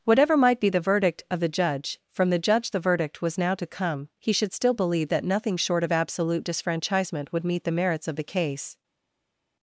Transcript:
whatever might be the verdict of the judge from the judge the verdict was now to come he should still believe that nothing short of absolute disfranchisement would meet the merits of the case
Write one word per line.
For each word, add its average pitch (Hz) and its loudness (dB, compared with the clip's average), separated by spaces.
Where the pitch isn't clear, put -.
whatever 277 6
might 247 4
be 202 2
the 185 2
verdict 196 2
of 175 -2
the 170 0
judge 156 -2
from 185 2
the 175 2
judge 214 0
the 196 -2
verdict 170 0
was 170 -2
now 180 0
to 185 -4
come 151 -6
he - -2
should 196 0
still 247 0
believe 175 0
that - 0
nothing 190 -2
short 170 0
of 165 -2
absolute 165 -2
disfranchisement 170 -4
would 170 -2
meet 175 -2
the 165 0
merits 170 0
of 151 -4
the 151 -4
case 147 -4